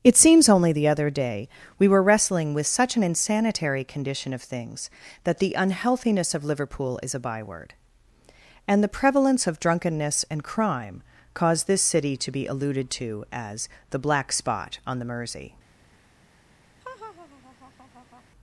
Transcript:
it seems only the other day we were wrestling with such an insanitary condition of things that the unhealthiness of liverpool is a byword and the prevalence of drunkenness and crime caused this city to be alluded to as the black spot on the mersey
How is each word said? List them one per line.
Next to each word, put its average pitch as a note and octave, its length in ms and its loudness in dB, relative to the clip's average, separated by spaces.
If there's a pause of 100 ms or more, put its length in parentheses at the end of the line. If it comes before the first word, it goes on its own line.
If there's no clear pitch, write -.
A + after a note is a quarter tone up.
it B3 140 6
seems E4 320 8
only F3 220 6
the D3 160 0
other D3 240 2
day B2 360 -4 (300)
we G3 100 6
were G3 140 6
wrestling F#3 540 2
with D3 100 -2
such - 300 0
an A3+ 80 2
insanitary E3+ 800 0
condition C3+ 500 -6
of B2 80 -8
things A#2 480 -10 (360)
that F3 120 0
the F#3+ 160 0
unhealthiness G3 800 0
of D3 100 -4
liverpool C#3+ 600 -4
is B2+ 100 -8
a C#3 60 -6
byword A2 560 -10 (920)
and G3+ 160 4
the G#3 40 0
prevalence C4+ 580 2
of D#3+ 140 -4
drunkenness D#3+ 720 -2
and D3+ 120 -4
crime B2+ 600 -4 (320)
caused E3 320 0
this G3 160 2
city C#3+ 340 0
to - 140 -8
be C3+ 160 -6
alluded C3+ 420 -4
to A2 420 -8
as A2 380 -10 (220)
the - 80 -4
black C#3 320 0
spot - 560 -6
on B2+ 100 -6
the A#2+ 80 -8
mersey A#2+ 480 -12 (3000)